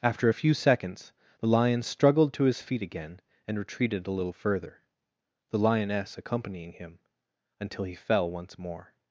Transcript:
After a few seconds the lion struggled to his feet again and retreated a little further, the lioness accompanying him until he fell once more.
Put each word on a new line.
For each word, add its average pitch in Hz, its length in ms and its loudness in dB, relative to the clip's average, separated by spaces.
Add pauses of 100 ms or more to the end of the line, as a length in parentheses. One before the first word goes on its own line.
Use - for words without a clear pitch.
After 120 260 2
a 110 60 4
few 156 200 0
seconds - 580 0 (280)
the 113 80 -2
lion 120 340 2
struggled 143 520 4
to 143 100 -2
his 131 180 2
feet 120 220 -6
again 85 360 -10 (280)
and 107 100 -4
retreated 104 480 -2
a 98 60 -4
little 92 220 -2
further, 95 500 -4 (680)
the 113 80 -2
lioness 104 640 0
accompanying 92 540 -8
him 85 260 -16 (600)
until 101 260 -6
he 90 100 -8
fell 92 340 0
once 87 300 -12
more. 90 380 -12 (140)